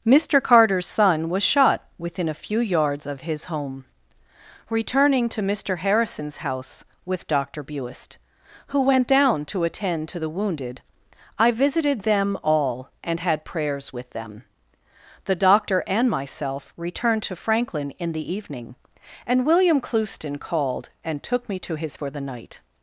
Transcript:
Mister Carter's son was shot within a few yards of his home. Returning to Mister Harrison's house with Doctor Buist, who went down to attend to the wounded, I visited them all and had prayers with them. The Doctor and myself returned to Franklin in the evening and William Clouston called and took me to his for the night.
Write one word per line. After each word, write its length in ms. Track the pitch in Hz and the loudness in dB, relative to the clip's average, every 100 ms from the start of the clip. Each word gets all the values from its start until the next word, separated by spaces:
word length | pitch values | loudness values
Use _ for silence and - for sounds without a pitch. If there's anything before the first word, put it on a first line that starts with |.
Mister 380 | 220 285 - 285 | 6 4 6 0
Carter's 460 | - 233 220 185 - | 6 6 8 2 0
son 420 | - 202 156 165 | 2 4 4 0
was 140 | 185 | 0
shot 400 | - 285 254 127 _ - | 2 4 4 2 _ -8
within 280 | 165 - 165 | -8 -2 -2
a 60 | |
few 260 | 151 - 214 | -4 -4 -2
yards 460 | 226 170 151 143 | 2 2 2 -2
of 160 | 143 143 | -6 -8
his 240 | 156 151 | -4 -6
home. 400 | - 160 143 135 - _ _ _ _ _ - - _ | -4 -4 -4 -8 -14 _ _ _ _ _ -20 -20 _
Returning 640 | 226 220 262 285 262 240 | -2 0 2 4 4 0
to 140 | - | -2
Mister 320 | 196 208 - | -2 -2 -4
Harrison's 640 | 175 190 214 226 - 147 - | -2 2 2 0 -4 -8 -6
house 460 | 156 131 127 - - _ | -4 -4 -8 -16 -20 _
with 220 | - 185 - | -6 -6 0
Doctor 360 | 147 135 - | 0 0 -8
Buist, 540 | 139 147 123 123 - - _ _ _ - - | -8 -6 -6 -8 -16 -20 _ _ _ -20 -2
who 140 | 285 | 2
went 260 | 269 262 247 | 4 2 4
down 380 | 269 277 156 | 4 4 2
to 180 | 151 196 | -2 0
attend 460 | 170 - 196 165 156 | -2 0 -2 -2 -4
to 100 | 175 | -4
the 100 | 156 | -4
wounded, 520 | 165 208 151 123 127 _ _ _ - - - | -2 -2 -2 -6 -10 _ _ _ -20 -20 0
I 140 | 233 | 2
visited 500 | 226 277 320 285 262 | 4 2 2 0 0
them 340 | 220 208 202 196 | 0 2 2 0
all 460 | - 156 139 123 131 _ | 2 2 2 -2 -10 _
and 160 | - 165 | -6 -2
had 260 | 175 156 | 0 -2
prayers 480 | - 165 151 139 - | -2 -4 -2 -2 -6
with 160 | 123 - | -10 -8
them. 340 | 113 113 104 - _ _ _ _ _ - - | -10 -8 -12 -18 _ _ _ _ _ -20 -14
The 100 | - | -4
Doctor 480 | 180 185 208 - 190 | 2 6 4 4 -2
and 240 | - 202 247 | 0 0 2
myself 640 | 147 139 - 139 135 - | 0 -4 -6 -4 -4 -10
returned 460 | - 170 - 233 220 | -10 -8 -2 0 0
to 120 | - | -4
Franklin 580 | 185 - 220 240 151 143 - | -6 -2 0 0 -4 -4 -4
in 140 | 170 | -4
the 200 | 160 143 | -4 -4
evening 400 | 196 - 131 120 135 _ _ - - - | -6 -6 -10 -10 -16 _ _ -20 -16 -2
and 180 | 254 | 0
William 340 | 254 349 359 294 | 4 4 4 2
Clouston 600 | - 226 214 - 151 143 | 0 -2 -2 -6 -8 -8
called 500 | - 165 135 131 - _ | -4 -2 0 -4 -8 _
and 180 | 165 147 | -6 -6
took 260 | - 247 - | -2 -4 -2
me 120 | 190 | -8
to 160 | - | -6
his 220 | 156 156 | -4 -6
for 180 | - 143 | -6 -6
the 100 | 143 | -6
night. 400 | 139 120 98 - _ _ | -6 -8 -12 -20 _ _